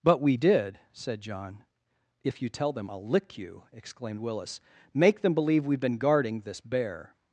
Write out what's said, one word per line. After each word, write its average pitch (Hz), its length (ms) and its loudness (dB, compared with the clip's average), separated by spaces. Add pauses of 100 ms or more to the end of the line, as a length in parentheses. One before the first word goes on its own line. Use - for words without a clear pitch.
"But 160 160 6
we 139 160 4
did," 120 440 2 (140)
said 110 280 -8
John. 101 420 -10 (600)
"If - 180 -4
you 123 80 -4
tell 147 240 -4
them 104 160 -6
I'll 101 180 -10
lick 160 320 -2
you!" 92 260 -14 (100)
exclaimed 110 480 -10
Willis. 110 400 -8 (320)
"Make 180 300 4
them 185 100 2
believe 156 320 2
we've 143 160 0
been 123 160 0
guarding 123 420 0
this 101 220 -12
bear!" 117 540 -6 (180)